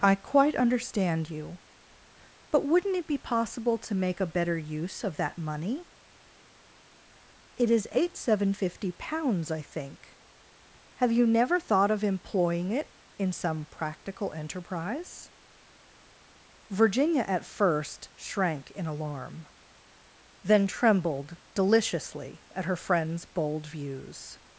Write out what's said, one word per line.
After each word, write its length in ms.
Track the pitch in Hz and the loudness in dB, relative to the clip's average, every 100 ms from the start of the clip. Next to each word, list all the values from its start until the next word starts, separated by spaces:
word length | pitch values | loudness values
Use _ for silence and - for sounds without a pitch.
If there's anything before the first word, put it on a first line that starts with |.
"I 120 | 196 | 4
quite 400 | 196 - 285 285 | 2 4 4 4
understand 720 | - 240 240 - 202 185 160 160 | 2 2 2 -2 -2 0 0 -4
you. 300 | 156 151 175 - - - - - - - - - | -8 -10 -14 -18 -20 -20 -20 -20 -20 -20 -20 0
But 160 | 302 | 0
wouldn't 300 | 277 349 392 370 | 4 2 2 -2
it 100 | - | -2
be 100 | 285 | -4
possible 600 | - 226 233 - 226 226 | 0 -2 -2 -2 -2 -2
to 180 | - | -2
make 240 | 190 185 185 | 0 0 0
a 60 | |
better 320 | 175 175 170 165 | -2 0 0 -2
use 460 | 151 151 175 - | -4 -6 -6 -4
of 140 | 220 151 | -6 -4
that 200 | 151 - | -4 -4
money? 480 | 156 151 170 294 349 - - - - - - - - - _ - - - - - - - | -6 -4 -4 -6 -8 -20 -20 -20 -20 -20 -20 -20 -20 -20 _ -20 -20 -20 -20 -20 -20 0
It 140 | 233 | 2
is 160 | 226 - | 4 2
eight 260 | 262 349 - | 0 0 -2
seven 360 | - 202 196 | 0 2 2
fifty 400 | 196 180 - 190 | 0 -2 -2 -6
pounds, 600 | - - 320 302 185 156 | -6 -6 -2 0 0 -2
I 100 | 160 | -6
think? 560 | - 160 139 160 - - - - - _ - - - - | -6 -10 -10 -14 -20 -20 -20 -20 -20 _ -20 -20 -20 0
Have 160 | 247 | 2
you 140 | 233 233 | 6 6
never 340 | 226 254 349 | 6 4 2
thought 320 | - 196 202 | 4 4 4
of 140 | 214 | 2
employing 680 | 202 190 - 190 175 170 180 | 2 0 0 2 2 2 0
it 200 | 240 - - - - | -2 -4 -14 -20 -2
in 140 | 185 | -2
some 340 | - 170 156 151 | 0 -2 -2 -8
practical 640 | - 151 151 - - 202 | -6 -6 -6 -12 -6 -6
enterprise?" 1000 | 160 151 185 175 175 170 262 359 - - - - - - - - - - - - - - - - | -4 -8 -10 -6 -6 -4 -6 -8 -16 -20 -20 -20 -20 -20 -20 -20 -20 -20 -20 -20 -20 -20 -20 -8
Virginia 540 | 196 220 208 311 311 - | 4 4 4 2 2 2
at 200 | 185 - | -2 -4
first 640 | - 196 151 151 - - - | 0 2 2 -2 -12 -18 -16
shrank 540 | - - 180 147 - | -8 -2 0 -2 -8
in 160 | - 165 | -8 -6
alarm, 600 | 151 151 143 127 147 160 - - - - - - - - - | -4 -6 -6 -10 -12 -16 -20 -20 -20 -20 -20 -20 -20 -20 -10
then 240 | 180 208 196 | 4 4 4
trembled 680 | - 240 196 160 139 139 165 - | 2 4 4 2 -4 -6 -14 -8
deliciously 880 | - 190 226 - 160 - 147 123 - - | 0 4 4 2 -4 -6 -10 -12 -14 -12
at 140 | 185 165 | -8 -4
her 100 | 180 | -4
friend's 500 | - 175 160 170 - | 0 0 0 -6 -6
bold 400 | - 151 156 151 | -4 -2 -4 -8
views. 760 | 156 143 135 135 151 - - - | -8 -8 -8 -12 -14 -16 -18 -20